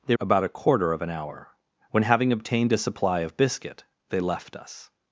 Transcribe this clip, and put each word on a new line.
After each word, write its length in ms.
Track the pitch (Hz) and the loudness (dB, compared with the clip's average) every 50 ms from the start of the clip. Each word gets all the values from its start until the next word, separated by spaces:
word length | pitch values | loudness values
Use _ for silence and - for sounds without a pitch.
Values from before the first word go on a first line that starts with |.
| _ | _
They 80 | - 120 - | 0 0 0
about 260 | - 95 101 95 95 | 2 2 2 2 2
a 40 | 92 | 0
quarter 460 | _ - - 165 139 110 90 82 82 | _ 0 2 2 2 4 2 0 0
of 80 | 80 | -2
an 80 | 82 82 | -4 -6
hour, 400 | 82 80 76 73 71 73 - - _ _ _ _ _ _ _ _ | -6 -8 -8 -10 -12 -16 -20 -20 _ _ _ _ _ _ _ _
when 140 | - 110 107 | 0 0 4
having 280 | 110 120 113 127 127 | 4 4 4 4 2
obtained 400 | 120 110 - - 120 117 120 117 | 0 0 -2 -2 0 0 2 2
a 60 | 117 104 | 2 0
supply 420 | - - 110 - - 95 90 87 | 0 -4 -2 0 0 0 2 0
of 160 | 82 78 - | -2 -4 0
biscuit, 480 | - 135 131 - - - - - - - _ _ _ _ _ | 2 2 2 2 -6 -10 -14 -14 -14 -20 _ _ _ _ _
they 120 | - 95 | -4 -2
left 360 | 90 87 87 87 - - - | -2 -2 -4 -4 -8 -14 -18
us. 340 | - - - - - - _ _ _ _ _ | -18 -16 -16 -20 -20 -20 _ _ _ _ _